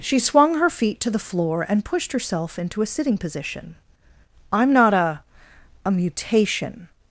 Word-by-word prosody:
She 270 -3 +1
swung 295 +6 +5
her 350 +2 +4
feet 225 -9 -2
to 240 - -1
the 220 - -1
floor 170 -4 -3
and 205 0 0
pushed 360 -1 -3
herself 185 - -4
into 175 +4 -5
a 215 - 0
sitting 260 -2 -1
position. 155 -6 -9 0.8
"I'm 245 +7 +3
not 230 -5 +7
a... 165 -6 +1 0.6
a 190 - 0
mutation. 195 +2 -1
210 Hz, 160 wpm, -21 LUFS, 175-250 Hz, 0.8 s, not